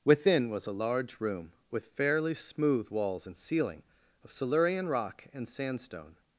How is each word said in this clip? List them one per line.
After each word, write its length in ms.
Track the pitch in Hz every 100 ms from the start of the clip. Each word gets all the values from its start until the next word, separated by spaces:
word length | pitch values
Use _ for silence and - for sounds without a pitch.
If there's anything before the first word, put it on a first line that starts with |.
Within 460 | 135 147 196 165 120
was 160 | 104
a 60 | 110
large 500 | 101 113 127 123 -
room 320 | 110 95 82 _ _
with 180 | 117 -
fairly 460 | - 143 156 160
smooth 560 | 160 - - 151 127 104
walls 380 | 107 101 92 98
and 100 | 90
ceiling 480 | - 160 120 80 _ _ _ _
of 80 | -
Silurian 560 | - 127 151 170 185 185
rock 400 | 131 101 - -
and 120 | 139 117
sandstone. 720 | - 135 127 - 85 76 80 _